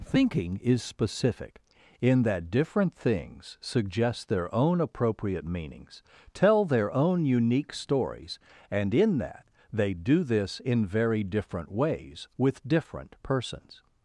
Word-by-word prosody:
Thinking 150 - +1
is 120 +2 +1
specific, - - -3 0.4
in 125 +1 +5
that 95 -7 -1
different 160 - +1
things 115 -10 -4
suggest 115 +1 -2
their 85 -1 -2
own 165 +8 +3
appropriate 110 - -2
meanings, 80 -7 -10 0.3
tell 210 +2 +5
their 120 - +1
own 170 +5 +2
unique 125 +2 +2
stories, 140 -2 -3 0.3
and 100 +2 -1
in 215 +4 +4
that - - -8 0.3
they 105 -3 0
do 140 - +2
this 110 - -1
in 120 -4 +1
very 110 +2 0
different 95 -4 -5
ways - - -3
with 130 +1 0
different 160 -1 -2
persons. 130 -5 -5
120 Hz, 130 wpm, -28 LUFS, 100-140 Hz, 0.4 s, in